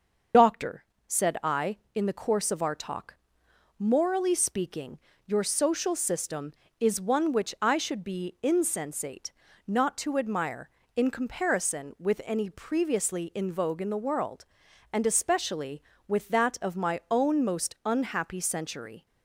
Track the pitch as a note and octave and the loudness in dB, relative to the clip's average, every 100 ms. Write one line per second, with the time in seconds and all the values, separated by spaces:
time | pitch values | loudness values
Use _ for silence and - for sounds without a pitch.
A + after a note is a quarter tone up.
0 | _ _ _ A#3+ A#3 - - - _ _ | _ _ _ 8 8 6 -8 -8 _ _
1 | _ - F3+ - D#3 C#3+ D#3+ G#3 _ A3 | _ 0 0 0 -2 0 -2 -6 _ -2
2 | G3+ - - G#3+ - E3+ D#3+ D3+ - - | -2 -2 0 2 2 -2 -2 -4 -8 -8
3 | - _ _ _ _ _ _ _ G#3 C4 | -10 _ _ _ _ _ _ _ 2 4
4 | F4 F#4+ F#4 F4 - G3 F3 D#3 C3 - | 4 2 2 2 0 -2 -4 -6 -10 -14
5 | _ _ - G#3 G3 - D4+ E4 F4+ E4+ | _ _ -2 -2 0 2 2 2 -2 -2
6 | - E3+ - D3+ D3 - _ _ A3+ G#3 | -2 -2 -4 -8 -10 -14 _ _ 0 0
7 | F#3 A#3+ E4 A#3 G3 - G#3+ D4+ - B3 | 0 2 2 0 -2 0 0 2 0 -6
8 | F#3 F#3 F3+ _ C4 F4 D#4+ - D3 - | -6 -6 -6 _ 2 2 2 -2 -6 -6
9 | C#3+ - - _ _ - - A3 C#4 - | -8 -10 -16 _ _ -16 -2 2 2 0
10 | D4+ C#4 A3 G3 D#3 B2 - _ _ - | -2 -2 0 -2 -2 -6 -14 _ _ 0
11 | B3+ - B3+ - F4+ G3+ - D3+ C#3 - | 0 0 -8 -2 0 2 0 -4 -10 -4
12 | F3+ G#3 - A3 G3+ - - E4 E4 A3+ | -2 -2 -2 -2 -2 -8 -4 0 2 0
13 | - F3+ E3+ G3+ F#3+ E3+ E3 D#3+ F#3+ G#3 | 0 -4 -6 -4 -4 0 -2 -2 -4 -4
14 | A#3+ D4 B2 B2 - _ _ - _ A3 | -2 -2 -4 -8 -20 _ _ -20 _ 0
15 | A3+ - - F4+ - D#3+ C3+ D3 _ _ | 2 2 2 0 0 -4 -6 -10 _ _
16 | - G3+ - A3+ A#3+ - G3 F3+ F3 E3+ | -2 -2 2 2 2 0 -6 -2 -2 -2
17 | _ A#3 C#4+ D4+ A#3 F3 - - A3 A#3+ | _ 2 4 4 2 0 -4 -4 -2 0
18 | B3 F#3 E3 F#3 - E3 D#3+ C#3+ A2+ G#2+ | 0 -4 -4 -4 -4 -4 -6 -10 -12 -16
19 | _ _ | _ _